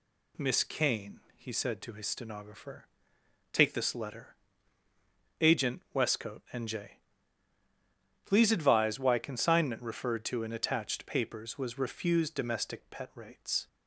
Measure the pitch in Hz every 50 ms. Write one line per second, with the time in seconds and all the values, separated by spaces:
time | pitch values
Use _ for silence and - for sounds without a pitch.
0 | _ _ _ _ _ _ _ - 143 135 120 - - _ - - 156 143 117 107
1 | 101 101 98 - _ _ _ _ - 127 117 - - 127 113 101 - - 104 104
2 | 104 - - - 120 110 107 104 104 104 107 - - 139 131 143 - _ _ _
3 | _ _ _ _ _ _ _ _ _ _ - - 151 135 - 120 110 - - 120
4 | 110 107 107 113 120 - - _ _ _ _ _ _ _ _ _ _ _ _ _
5 | _ _ _ _ _ _ _ _ 165 160 165 - 135 123 127 180 _ _ _ 139
6 | 127 - - - - 110 104 - _ - - 120 117 110 110 104 104 - - _
7 | _ _ _ _ _ _ _ _ _ _ _ _ _ _ _ _ _ _ _ _
8 | _ _ _ _ _ - 190 220 233 196 220 175 147 143 120 110 110 110 110 123
9 | 131 131 123 117 - - 135 120 - - 165 170 165 135 113 - 120 117 110 -
10 | - 123 117 113 110 - 131 117 113 110 113 113 - - 135 117 104 - - -
11 | - - - 135 117 - - 107 110 113 - - 135 120 113 135 135 123 - -
12 | - 175 170 170 160 147 _ - 120 120 117 110 - - - - _ _ - -
13 | 131 - _ 120 110 107 - _ _ - - - - _ _ _ _